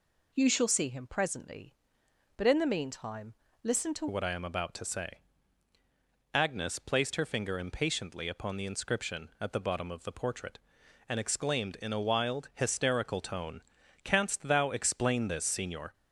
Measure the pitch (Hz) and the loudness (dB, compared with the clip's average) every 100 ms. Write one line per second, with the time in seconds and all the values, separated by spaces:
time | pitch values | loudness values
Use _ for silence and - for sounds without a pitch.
0 | _ _ _ - 262 - 233 - 143 127 | _ _ _ 4 4 6 4 4 2 -4
1 | 127 - 190 123 - - - _ _ _ | -6 -2 0 -2 -10 -12 -14 _ _ _
2 | _ _ _ - 214 294 320 185 135 - | _ _ _ 2 6 6 4 2 -2 -6
3 | 113 110 107 - _ _ 226 240 330 302 | -8 -8 -10 -16 _ _ 0 0 0 -2
4 | - 98 90 87 87 90 85 - - 95 | -2 0 0 -2 -2 -2 -4 -6 -6 -4
5 | 85 - _ _ _ _ _ _ _ _ | -6 -10 _ _ _ _ _ _ _ _
6 | _ _ _ 139 156 120 85 - - 131 | _ _ _ 2 2 2 -4 -4 0 0
7 | 135 - 151 117 98 92 90 - 156 - | 2 -2 -2 -2 -2 -4 -4 -2 -2 -2
8 | 92 85 85 87 104 98 98 95 - 113 | -6 -6 -6 -4 -4 -4 -4 -6 -2 -4
9 | - 82 85 _ 104 107 95 90 87 85 | -2 -8 -10 _ -4 -2 0 -2 -4 -6
10 | - - - - - - _ _ - - | -8 -4 -4 -4 -10 -12 _ _ -20 -20
11 | - 113 107 - 143 139 101 - 110 107 | -4 -2 0 0 0 0 0 -4 -2 0
12 | 104 113 120 135 - - - - 135 123 | 4 4 2 -2 -6 -2 0 2 2 2
13 | 110 98 - 92 82 78 _ _ - _ | 0 -2 -2 -4 -4 -8 _ _ -20 _
14 | - 196 202 - 143 143 139 117 - - | 2 2 2 -4 2 4 4 0 -2 2
15 | 123 123 110 82 - - 92 82 78 _ | 2 2 0 0 -2 -2 -2 -4 -8 _
16 | _ | _